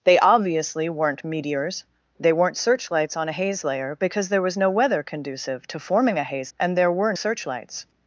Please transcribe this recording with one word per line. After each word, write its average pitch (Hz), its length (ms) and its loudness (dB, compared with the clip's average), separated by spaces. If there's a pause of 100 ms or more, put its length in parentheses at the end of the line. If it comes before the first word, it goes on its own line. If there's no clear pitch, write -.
They 180 160 8
obviously 170 680 2
weren't 151 340 -2
meteors. 156 600 -4 (360)
They 165 140 4
weren't 175 220 2
searchlights 170 640 0
on 160 120 -4
a - 40 -6
haze 190 320 -4
layer 135 320 -4
because 190 320 -2
there 196 140 2
was 180 160 -2
no 190 120 2
weather 196 340 2
conducive 139 640 -8
to 165 120 -10
forming 214 380 2
a 143 60 0
haze 135 360 -6
and 180 180 0
there 180 140 4
were 196 220 0
searchlights. - 760 -6 (180)